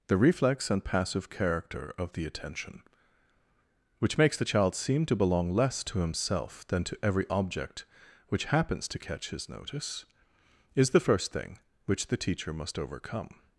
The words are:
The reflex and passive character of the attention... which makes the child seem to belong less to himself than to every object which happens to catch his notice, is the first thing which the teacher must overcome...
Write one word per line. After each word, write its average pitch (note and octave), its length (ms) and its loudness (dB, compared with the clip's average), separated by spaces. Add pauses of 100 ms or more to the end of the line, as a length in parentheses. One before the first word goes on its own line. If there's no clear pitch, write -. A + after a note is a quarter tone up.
The G2 100 4
reflex C3 520 4
and G2 140 0
passive F#2 460 -2
character - 680 -4
of F2 160 -4
the E2 120 -4
attention... - 580 -10 (1160)
which - 180 2
makes D#3 180 6
the - 160 -2
child F#2+ 240 4
seem D3 300 0
to B2 100 2
belong F2+ 360 4
less B2 340 2
to - 140 -4
himself E2 680 -2
than F2+ 180 0
to - 180 -8
every F#2+ 260 2
object F2+ 560 -2 (440)
which - 160 0
happens - 420 0
to - 120 -8
catch - 320 -8
his - 180 -10
notice, - 560 -10 (680)
is C3+ 180 4
the F3 120 8
first - 300 2
thing D#2+ 260 -8 (260)
which - 220 0
the B2 100 0
teacher - 360 -4
must D#2 260 -6
overcome... C#2+ 640 -10 (160)